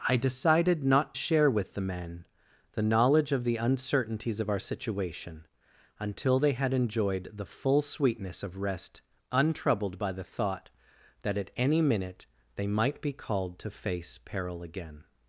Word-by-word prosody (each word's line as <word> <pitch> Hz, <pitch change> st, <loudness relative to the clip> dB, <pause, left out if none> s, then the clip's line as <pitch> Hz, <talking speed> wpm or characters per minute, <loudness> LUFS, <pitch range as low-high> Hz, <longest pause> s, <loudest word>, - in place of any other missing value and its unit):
I 125 Hz, -, +4 dB
decided 155 Hz, +6 st, +4 dB
not 135 Hz, +2 st, +4 dB
share 155 Hz, -3 st, +4 dB
with 105 Hz, -6 st, -1 dB
the 100 Hz, -, -4 dB
men 85 Hz, -2 st, -6 dB, 0.5 s
the -, -, -2 dB
knowledge 130 Hz, +8 st, +4 dB
of 130 Hz, -3 st, +1 dB
the 120 Hz, -1 st, +1 dB
uncertainties 115 Hz, -2 st, 0 dB
of 110 Hz, -, -2 dB
our 100 Hz, -2 st, 0 dB
situation 85 Hz, -7 st, -5 dB, 0.5 s
until 130 Hz, +6 st, +1 dB
they 145 Hz, 0 st, +4 dB
had 135 Hz, 0 st, -1 dB
enjoyed 105 Hz, -7 st, 0 dB
the 100 Hz, -1 st, -7 dB
full 140 Hz, +8 st, +2 dB
sweetness 120 Hz, -, 0 dB
of 95 Hz, -1 st, -7 dB
rest 95 Hz, -2 st, -4 dB, 0.3 s
untroubled 125 Hz, -, +1 dB
by 100 Hz, -1 st, -2 dB
the 95 Hz, 0 st, -8 dB
thought 95 Hz, 0 st, -4 dB, 0.5 s
that 100 Hz, -1 st, -2 dB
at 100 Hz, -3 st, -4 dB
any 150 Hz, +6 st, +3 dB
minute 95 Hz, -, 0 dB, 0.3 s
they 100 Hz, -, -3 dB
might 110 Hz, +7 st, 0 dB
be 145 Hz, -, -1 dB
called 95 Hz, -8 st, -4 dB
to 110 Hz, -, -7 dB
face 90 Hz, -4 st, -5 dB
peril 90 Hz, -2 st, -6 dB
again. 80 Hz, -3 st, -11 dB
110 Hz, 155 wpm, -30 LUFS, 95-135 Hz, 0.5 s, I